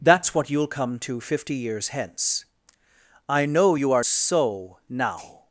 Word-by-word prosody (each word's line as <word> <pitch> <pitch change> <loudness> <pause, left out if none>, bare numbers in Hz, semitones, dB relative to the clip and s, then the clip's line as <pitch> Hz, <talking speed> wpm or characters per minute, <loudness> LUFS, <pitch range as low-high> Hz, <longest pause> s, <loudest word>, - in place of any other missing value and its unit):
That's 175 +2 +6
what 155 -2 0
you'll 150 +1 0
come 125 -4 -4
to 120 -1 -6
fifty 150 +4 -4
years 115 -6 -4
hence: - - -2 0.8
I 145 0 +3
know 170 +5 +4
you 140 -3 0
are 125 -2 +3
so 95 - +1
now. - - -6
145 Hz, 150 wpm, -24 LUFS, 120-155 Hz, 0.8 s, That's